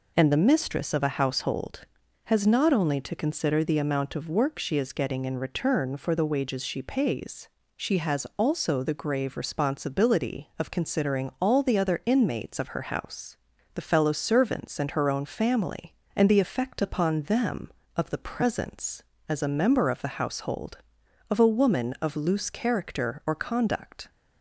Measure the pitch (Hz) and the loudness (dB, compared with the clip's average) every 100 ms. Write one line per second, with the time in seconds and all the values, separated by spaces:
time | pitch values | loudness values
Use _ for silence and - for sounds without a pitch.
0 | _ - 151 147 208 311 - - - 147 | _ 4 6 6 6 4 2 -4 -2 -2
1 | 139 - 135 - - - - - - _ | -2 0 0 0 -2 -2 -6 -12 -20 _
2 | _ _ - 220 202 240 320 247 165 143 | _ _ 0 2 4 4 4 4 4 0
3 | 131 - 151 - 151 151 160 151 147 143 | -4 -2 -2 0 0 2 2 0 2 0
4 | 139 156 160 175 285 - - 147 131 - | -2 -4 -2 0 0 -2 -2 -2 -2 -4
5 | 135 131 131 131 131 - 262 233 131 139 | -2 -2 -2 -4 -4 -2 0 0 0 -4
6 | - 165 156 143 135 131 - - 131 - | -2 0 0 0 -2 -6 -6 -8 -6 -2
7 | 277 143 - - - _ _ _ - 185 | 0 -2 -6 -14 -20 _ _ _ -2 0
8 | 156 143 - - 240 339 - 135 131 151 | 0 -2 -4 0 0 2 0 0 0 -2
9 | 151 135 135 135 - - 139 139 139 131 | -2 -2 -2 -4 -6 -2 -2 -2 -4 2
10 | 233 202 127 - - - 160 - 160 - | 2 2 0 -8 -14 -8 -4 -2 -2 -2
11 | 147 135 135 _ 196 262 269 208 190 175 | -2 -2 -4 _ 2 2 2 2 2 0
12 | - 269 202 117 - - 127 - - - | 2 4 4 0 -6 -6 -6 -6 -6 -6
13 | - - - - _ _ _ - - 160 | -6 -16 -16 -20 _ _ _ -10 2 2
14 | 151 151 - 233 226 - - - 143 - | 4 0 2 2 2 -2 -6 -6 -4 0
15 | 143 139 143 - 226 247 180 - - _ | 0 0 -4 -2 0 0 -2 -6 -14 _
16 | _ - 202 208 185 - 262 - 196 - | _ 2 6 6 4 -2 -4 -2 -4 0
17 | 165 156 147 226 233 - - - _ - | 0 0 0 0 0 -4 -10 -16 _ -6
18 | - 147 - - 240 - - - - - | -4 -6 -8 0 0 0 -8 -8 -12 -12
19 | _ _ - 147 143 143 196 277 147 123 | _ _ -4 -2 0 2 4 4 2 0
20 | 135 - 120 - - - - - _ _ | -6 -4 -6 -4 -6 -6 -8 -14 _ _
21 | _ _ _ 208 226 220 269 151 120 131 | _ _ _ 4 4 4 2 2 0 -2
22 | 156 151 151 202 - - 233 226 - - | -4 -2 0 -2 -4 -4 -2 -2 -4 -4
23 | 120 127 - 156 - 233 226 - - - | -4 -4 -4 -4 -2 0 0 -2 -6 -20
24 | - _ _ _ | -20 _ _ _